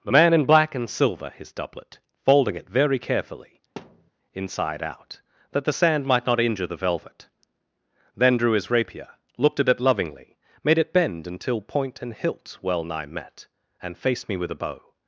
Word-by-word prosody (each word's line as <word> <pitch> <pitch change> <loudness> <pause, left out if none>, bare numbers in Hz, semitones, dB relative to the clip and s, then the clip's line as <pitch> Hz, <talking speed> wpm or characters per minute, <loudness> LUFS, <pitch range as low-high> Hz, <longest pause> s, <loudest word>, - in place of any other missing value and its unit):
The - - -6
man 170 +1 +8
in 155 -4 +5
black 155 +1 +6
and 120 -3 -4
silver - - -1
his - - -17
doublet, - - -11 0.3
folding 135 -8 +5
it 85 - -12
very 135 +4 +3
carefully, - - -5 0.7
inside 95 -5 -5
out, - - -9 0.3
that 140 0 -1
the 150 - +1
sand 155 -3 +2
might 125 -2 +2
not 120 -1 +3
injure 110 -6 0
the - - -8
velvet, 90 -3 -4 0.9
then 125 +3 +5
drew 120 -1 +2
his 105 -2 0
rapier, 120 -1 -1 0.3
looked 150 +3 +2
at 140 - +1
it 125 - +4
lovingly, 125 - -1 0.3
made 155 +2 +4
it 160 0 +1
bend 155 - +1
until 105 +6 -4
point 135 +4 -4
and 120 -1 -7
hilt 110 - -6
well 90 -3 -2
nigh 80 -2 -6
met, 80 +2 -12 0.3
and 90 -1 -9
faced 125 +4 -2
me 100 - -2
with 90 -1 -4
a - - -6
bow. - - -9
120 Hz, 185 wpm, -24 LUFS, 90-140 Hz, 0.9 s, man